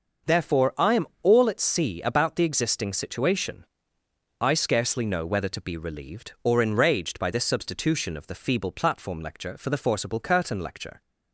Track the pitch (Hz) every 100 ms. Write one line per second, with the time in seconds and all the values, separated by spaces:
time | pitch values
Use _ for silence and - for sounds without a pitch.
0 | _ _ - 170 - 139 131 - 185 233
1 | - _ 185 233 240 - - - 143 85
2 | 120 147 156 - 165 143 117 - 101 98
3 | - - 139 190 - 60 - _ _ _
4 | _ _ _ _ 123 156 - 120 120 -
5 | 113 87 82 101 95 110 92 82 82 76
6 | 69 101 - - 123 120 110 107 156 117
7 | 82 - 92 113 - 120 - 90 156 160
8 | - 78 - 90 - 120 90 - 165 -
9 | - 82 78 - 90 - 135 135 127 107
10 | 98 113 - 180 - 101 80 - - -
11 | _ _ _